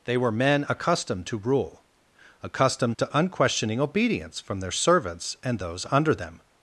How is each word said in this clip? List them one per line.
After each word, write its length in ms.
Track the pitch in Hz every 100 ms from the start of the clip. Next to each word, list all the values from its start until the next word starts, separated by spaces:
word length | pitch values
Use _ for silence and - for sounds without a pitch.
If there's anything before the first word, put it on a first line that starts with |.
They 120 | - 123
were 140 | 123
men 360 | 107 135 143 143
accustomed 580 | - - 170 - 98 87
to 100 | 113
rule, 480 | 107 135 85 - _ _ _ _ - _
accustomed 560 | 95 - 135 - 123 113
to 180 | - 143
unquestioning 640 | 185 - 131 - 113 113
obedience 580 | 143 202 233 143 80 -
from 220 | - 101
their 100 | 92
servants 640 | - - 175 92 85 - -
and 160 | 131 120
those 260 | 90 87 -
under 240 | 143 156
them. 260 | 101 85 85 _ _